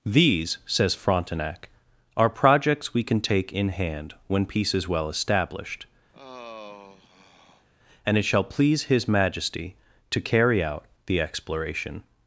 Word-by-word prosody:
"These," 105 - +4
says - - +2
Frontenac, 85 -5 -3 0.5
"are 115 0 +5
projects 145 +1 +4
we 120 - 0
can 110 -2 0
take 95 -3 0
in 100 +1 -2
hand 80 -5 -6
when 100 0 0
peace 105 0 -1
is 95 -1 -1
well 80 -3 -2
established, 75 - -2 2.2
and 105 0 +3
it 105 - +2
shall 100 -1 +2
please 145 +1 +2
his 130 -5 +2
majesty 100 -5 -1 0.4
to - - 0
carry 115 -4 +3
out 75 -2 -6 0.2
the - - +1
exploration." 80 0 -5
100 Hz, 125 wpm, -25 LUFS, 90-115 Hz, 2.2 s, are